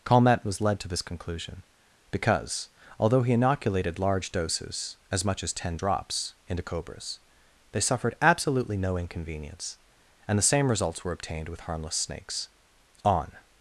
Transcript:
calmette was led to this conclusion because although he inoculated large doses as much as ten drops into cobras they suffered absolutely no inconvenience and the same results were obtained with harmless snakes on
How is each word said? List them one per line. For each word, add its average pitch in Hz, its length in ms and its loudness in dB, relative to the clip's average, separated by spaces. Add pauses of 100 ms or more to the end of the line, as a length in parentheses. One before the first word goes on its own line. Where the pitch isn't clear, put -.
calmette 123 380 6
was 98 180 -2
led 104 180 2
to - 80 -10
this 90 140 -4
conclusion - 600 -10 (460)
because - 600 0 (300)
although 113 220 6
he 123 120 2
inoculated 104 680 2
large 95 320 0
doses - 680 -4 (140)
as 95 120 0
much 98 200 -2
as 85 100 -4
ten 85 240 -4
drops - 580 -2 (140)
into 87 160 -2
cobras - 560 -8 (520)
they 110 100 0
suffered 120 400 0
absolutely 131 560 2
no 95 200 0
inconvenience 80 800 -8 (520)
and 104 100 4
the 98 40 4
same 143 260 4
results 95 340 0
were 87 100 -4
obtained 80 360 -8
with 82 120 -10
harmless 80 360 -6
snakes - 520 -8 (540)
on 90 300 2 (280)